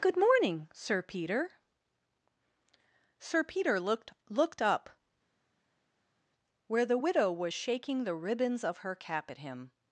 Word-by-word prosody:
"Good 375 -2 +3
morning, 385 - +5
Sir 190 -4 -1
Peter!" 195 - -3 1.7
Sir 325 -1 +1
Peter 325 - +1
looked 220 +5 -2 0.2
looked 305 +10 +1
up, - - +2 1.8
where 235 +2 +2
the 245 0 +3
widow 300 - +3
was 175 -1 -3
shaking 255 +5 -2
the 180 -5 -2
ribbons 240 +8 -1
of 175 +1 -4
her 185 - -3
cap 160 -4 -6
at - - -12
him. 130 -3 -12
225 Hz, 125 wpm, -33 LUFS, 175-285 Hz, 1.8 s, morning